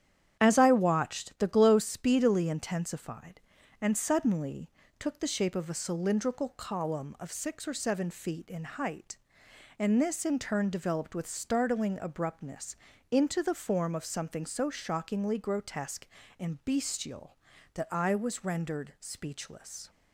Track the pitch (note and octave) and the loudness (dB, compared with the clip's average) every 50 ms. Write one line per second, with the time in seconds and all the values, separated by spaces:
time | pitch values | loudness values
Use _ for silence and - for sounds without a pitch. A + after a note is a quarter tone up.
0 | _ _ _ _ _ _ _ _ A3 A3+ A3 C4 C4 C4 B3+ A3 F3+ F3 E3 D#3+ | _ _ _ _ _ _ _ _ 6 8 10 10 8 8 8 8 6 4 4 2
1 | D3+ - - - - - - _ G#3 F#3 - A3 A3 A3 A3 G#3+ - - - - | 0 -2 -6 -10 -10 -12 -2 _ -2 2 6 8 8 10 8 6 4 0 -10 -2
2 | - B3 B3 C4 B3 A#3+ G3+ F#3 E3+ E3 D#3 D#3 - - F#3 E3 E3+ - - D#3 | 2 2 4 6 6 4 4 4 2 0 -2 -4 -4 -4 -4 -4 -4 -4 -6 -10
3 | - - A#2 - - E3 F#3 - _ _ _ _ - _ - _ G#3+ G#3 A3 - | -10 -12 -14 -14 -16 -20 -20 -20 _ _ _ _ -20 _ -12 _ 0 0 0 0
4 | - - D4+ D#4+ D#4+ A#3+ F#3 D#3+ D3 C#3 C3+ C3+ D#3 - _ _ _ _ _ _ | 2 2 2 4 4 2 0 2 -2 -6 -8 -10 -12 -14 _ _ _ _ _ _
5 | - - - _ E4+ - - - G3+ F#3 - F#3 E3 E3 E3 - - - F3 E3+ | -6 -6 -6 _ -6 -4 -2 0 -2 0 0 -4 -4 -4 -8 -6 -4 -4 -4 0
6 | F3 G3 G#3 G#3+ G#3+ B3+ B3 - C#4+ B3 _ - - - G#3 F3+ D#3+ D#3 D#3+ D3 | 0 2 2 2 0 -2 -2 -2 -6 -6 _ -12 -8 -6 -4 -2 -2 -2 -2 -4
7 | C#3 C#3+ - - F3 E3+ - - - D4+ D#4 - - D#4+ C4 - - A#3 G#3 F#3 | -6 -10 -12 -12 -12 -10 -10 -6 -8 -8 -8 -8 -8 -8 -8 -4 -2 -2 -2 0
8 | F#3 F3 - - - F#3 D#3+ E3 - - F#3 E3 D#3+ - - - C#4+ G3+ D#3 - | -2 -4 -6 -6 -6 -6 -6 -6 -10 -12 -10 -10 -10 -10 -8 -6 -4 -4 -6 -8
9 | - _ - _ _ _ _ _ - - - - - - - - G#3 G#3 G#3+ A#3+ | -14 _ -18 _ _ _ _ _ -20 -20 -20 -20 -20 -20 -6 0 2 4 4 4
10 | D4 F4 D#4+ - - D#4+ C#4+ B3+ - - G#3+ G3+ G3+ G3 F3+ F3+ - F3+ E3 D#3+ | 4 2 0 -2 0 0 0 0 0 0 0 0 2 0 -2 -2 -2 -2 -2 -2
11 | D#3 - - E3+ D#3+ - - - - _ A3+ A#3 B3 A#3+ A#3+ A3 A3 G3+ F#3+ - | -4 -4 -6 -6 -6 -6 -8 -10 -2 _ 2 2 4 2 2 0 0 -2 -2 -4
12 | - E3+ D3 - E3 E3 - _ - C#3 - - - - - _ - - - _ | -6 -8 -4 -4 -4 -4 -4 _ -12 -12 -12 -12 -12 -14 -14 _ -20 -20 -20 _
13 | _ _ A#3 C4+ D4 C#4+ - F4+ E4 - - - - - G3 F3+ E3+ E3 E3 D#3+ | _ _ 4 4 4 4 2 0 0 0 -2 -2 -2 0 0 2 2 0 -2 -4
14 | - - - F3+ D#3+ D#3+ - D#3+ D#3+ - - - C4 D4 - - - - E3 E3 | -6 -4 -6 -6 -6 -4 -6 -8 -8 -6 -2 -2 -2 -2 -2 -6 -6 -4 -4 -4
15 | E3 - G#3 G3+ G3+ G#3 A3 A3 - G3+ G3+ G3+ G3+ - - D#3 C#3 - - - | -4 -4 -4 -2 -2 -2 -2 -2 -2 -2 -4 -4 -4 -6 -8 -8 -8 -8 -10 -14
16 | - _ - - - - - - F#3 E3+ D#3+ C#3+ _ C4 C4+ C#4 - - - - | -14 _ -20 -20 -20 -20 -12 -8 -6 -6 -6 -4 _ 0 0 0 0 -2 -6 -6
17 | - D3 B2 - - - _ _ _ - - - - _ _ F3 D#3+ - - F3 | -8 -10 -10 -14 -16 -18 _ _ _ -20 -20 -20 -20 _ _ -6 -6 -4 0 0
18 | E3+ F#3+ G3+ G3+ A3+ B3 - - - F#3+ F3 E3 E3 D#3 D#3 D3 C#3+ C#3+ - _ | 2 2 2 2 0 -4 -4 -4 -6 -4 -2 -2 -2 -4 -4 -6 -6 -10 -14 _
19 | - - - - - D3 C#3+ - - - - - - - - - - - _ _ | -14 -14 -12 -8 -8 -10 -8 -10 -12 -14 -14 -18 -16 -16 -14 -14 -16 -16 _ _
20 | _ _ | _ _